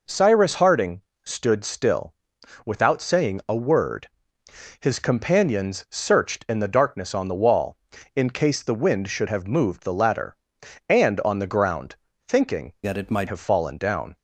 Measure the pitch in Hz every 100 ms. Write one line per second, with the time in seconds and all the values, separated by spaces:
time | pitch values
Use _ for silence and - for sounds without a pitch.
0 | - - 196 226 190 - 185 151 92 87
1 | _ _ - - 120 107 101 - 120 71
2 | - _ _ _ - - - 104 120 156
3 | - 180 127 98 - 113 120 151 73 52
4 | - _ _ _ _ - - - 147 123
5 | - 120 - 190 185 104 95 98 - -
6 | - 196 - - - 110 101 123 139 -
7 | 90 98 95 92 117 98 69 - _ -
8 | - - 127 - 151 135 - 113 175 104
9 | 98 - 101 104 95 156 110 87 - 92
10 | 113 104 - _ _ _ - - - 226
11 | 143 98 107 101 98 104 98 80 67 -
12 | _ _ - 254 269 85 62 _ 101 98
13 | 98 104 95 90 - 95 78 76 95 92
14 | 57 80